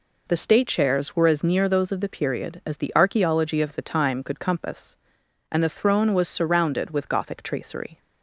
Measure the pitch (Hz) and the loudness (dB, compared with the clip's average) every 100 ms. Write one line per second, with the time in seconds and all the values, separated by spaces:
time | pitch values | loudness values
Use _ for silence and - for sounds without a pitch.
0 | _ _ - 170 - 220 254 - 139 139 | _ _ -4 -4 4 2 4 0 2 0
1 | 143 - 165 151 170 180 196 185 185 190 | -2 2 2 2 2 2 2 0 0 -4
2 | 196 - 139 120 - 165 - 147 147 - | -6 -2 -2 -2 -6 -8 -10 -6 0 4
3 | 190 220 170 160 160 151 151 143 - 160 | 4 4 2 2 0 0 -2 -4 -4 0
4 | 143 131 - 139 - 175 - - - - | 0 0 -6 -4 -2 -2 -4 -10 -16 -20
5 | _ _ _ _ _ 160 165 - 202 202 | _ _ _ _ _ 0 0 0 0 2
6 | 220 190 175 - 160 175 160 131 85 151 | 2 0 0 -2 0 2 2 -2 -2 -4
7 | - 107 - - - 143 - - - - | -2 -4 -4 -10 -6 -8 -6 -10 -10 -14
8 | _ _ | _ _